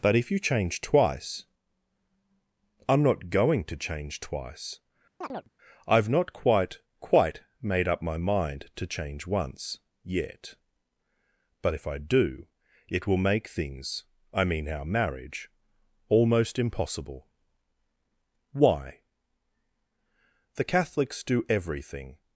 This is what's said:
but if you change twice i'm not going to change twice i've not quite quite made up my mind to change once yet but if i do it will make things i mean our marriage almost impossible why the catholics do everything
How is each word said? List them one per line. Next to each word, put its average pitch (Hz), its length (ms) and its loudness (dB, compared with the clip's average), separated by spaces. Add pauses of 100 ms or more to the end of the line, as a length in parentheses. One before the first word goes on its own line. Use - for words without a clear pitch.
but 104 140 4
if 120 160 2
you 196 80 0
change 101 420 0
twice - 640 2 (1400)
i'm 143 140 6
not 120 260 2
going 107 360 4
to 78 120 -8
change 76 420 -8
twice - 600 -10 (1080)
i've 110 220 4
not - 240 0
quite 101 460 2 (200)
quite 98 400 2 (220)
made 92 260 0
up 85 140 0
my 82 160 -4
mind 85 480 -2 (100)
to - 100 -6
change 73 400 -8
once 87 520 -6 (260)
yet - 520 -6 (1040)
but 85 120 0
if - 120 -10
i 71 120 -6
do 76 500 0 (400)
it - 180 -4
will 95 220 4
make 107 200 0
things 69 560 -8 (300)
i 95 100 2
mean 78 240 0
our 73 160 -6
marriage 78 680 -4 (600)
almost 117 480 4
impossible 71 720 -4 (1200)
why 87 480 2 (1500)
the 143 100 -4
catholics - 600 -2
do 123 240 0
everything 71 680 -4 (180)